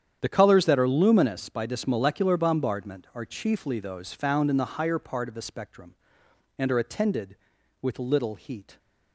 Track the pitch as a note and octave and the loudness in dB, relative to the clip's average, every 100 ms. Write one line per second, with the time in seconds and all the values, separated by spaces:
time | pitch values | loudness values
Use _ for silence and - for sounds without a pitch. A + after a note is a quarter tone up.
0 | _ _ - - G3+ F#3+ F3 C3+ B2+ C#3 | _ _ -2 6 8 8 6 4 4 4
1 | G3+ A3 B2+ F2 - A#2+ A2+ B2 - A#2 | 4 6 4 -2 -10 -8 -6 -4 -2 0
2 | C3+ - F#3 F3 E3 D#3+ C3 G2+ G2 F#2+ | 0 0 0 2 2 0 -2 -4 -8 -16
3 | - A#2+ A2+ - A3 A3 C#3+ A#2 F#2+ F#2 | -14 -14 -12 -6 -4 -4 -4 -6 -6 -10
4 | F#2 - C#3+ D3 D3 C3+ B2+ - E3 E3 | -12 -4 0 2 2 0 -2 -4 -4 -4
5 | - B2+ B2 A2+ - - G#2+ - F2 _ | -4 -8 -6 -10 -12 -12 -14 -16 -20 _
6 | _ _ _ _ _ - C3+ B2 A#2 - | _ _ _ _ _ -6 -2 -2 -2 -2
7 | G#3+ C#3+ G2 - _ _ _ _ C3 - | -2 -2 -8 -18 _ _ _ _ -6 -6
8 | B2+ C#3+ A#2 G#2 - A2+ - - _ _ | -2 0 0 -8 -12 -12 -12 -20 _ _
9 | _ | _